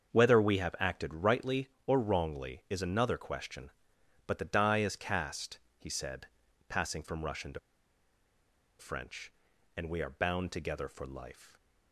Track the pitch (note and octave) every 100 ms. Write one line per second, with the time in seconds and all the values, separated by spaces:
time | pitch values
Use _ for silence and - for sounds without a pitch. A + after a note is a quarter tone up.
0 | _ A2+ A#2+ A#2 G#2 F#2+ F2 - F#2+ -
1 | D2+ D#2+ G2 B2 C3 C3 C3+ _ - C3+
2 | G#2 F#2+ D#2+ C#2+ C2 C2 _ F#2 F#2 G2+
3 | A#2+ F2 - C2+ - - C2+ _ _ _
4 | _ _ - G2+ E2 G#2 G#2 G#2+ G#2 -
5 | - F#2+ D2+ - - - _ _ - -
6 | C#2 B1+ - _ _ _ _ F#2+ F2 D#2+
7 | - E2 D2+ C#2+ C#2+ C#2 _ _ _ _
8 | _ _ _ _ _ _ _ _ - C2+
9 | B1 - - _ _ _ _ - E2 E2
10 | C#2 - F2 F2+ F2+ F#2 D#2 D2 C#2 -
11 | C#2 C2+ B1 - - - _ _ _